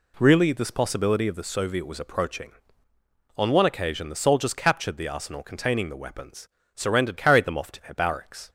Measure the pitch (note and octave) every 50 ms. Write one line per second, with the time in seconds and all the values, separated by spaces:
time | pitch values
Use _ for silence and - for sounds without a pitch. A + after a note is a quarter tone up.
0 | _ _ _ - A#2+ C3+ D#3 E3+ F3 D#3+ C3+ A#2+ A#2+ - - - B2 - - G2+
1 | G2 G2+ G#2+ G#2 A2 G#2+ F2 E2+ E2 - - G2+ F#2+ F#2 F#2 F#2 D2 D2 D#2 D2+
2 | D2 - - - F2+ E2 - - D2 - _ _ _ _ _ _ _ _ _ _
3 | _ _ _ _ _ _ _ - G#2 A2+ C3+ F3+ G3 F3 - - F#2 E2 D#2 D#2+
4 | E2+ D2+ D2+ - - C#3+ C#3 C3+ C#3 B2+ - - - E3+ D#3 - - - D#2+ C#2+
5 | D#2+ D2+ C#2+ C#2+ - - - C#2+ - - - E2+ - B2+ B2 A2+ F#2+ D#2+ C#2+ C2+
6 | C2+ C2 - - C2 B1+ _ - - _ _ _ _ _ _ - - G#2 G#2+ B2
7 | B2+ A2+ F#2 - - D3+ C#3+ B2 - - E2 D2 C#2 - - - - - E2+ -
8 | E2+ F2 D#2 - - _ - - - -